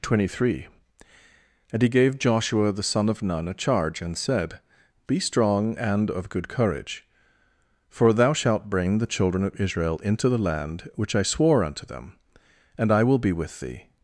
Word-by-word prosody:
Twenty 100 -5 0
three 125 -3 -1 1.0
And 115 - -3
he 125 - +5
gave 130 +2 +4
Joshua 115 -4 +2
the 105 +1 -7
son 105 +2 +1
of 110 -1 -2
Nun 85 -5 -3
a 90 - -6
charge, 80 -3 -1
and 85 -1 -7
said: - - -2 0.5
'Be - - 0
strong 110 0 +1
and 105 -2 0
of 90 +2 -6
good 90 -3 -6
courage; - - -3 0.8
for 115 -1 +4
thou 120 +6 +4
shalt 110 -8 0
bring 95 0 0
the 115 +1 -3
children 95 -1 0
of 100 +1 -4
Israel 85 -4 -2
into 105 +5 0
the 125 -2 +1
land 80 -2 -4
which 110 -1 -3
I 100 - +3
swore 155 +4 +4
unto 75 -5 -7
them; - - -15 0.6
and 110 -1 +2
I 105 +1 +5
will 135 +3 +4
be 100 -4 +1
with 85 -3 -6
thee. 60 -1 -12
105 Hz, 180 wpm, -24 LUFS, 90-115 Hz, 1.0 s, he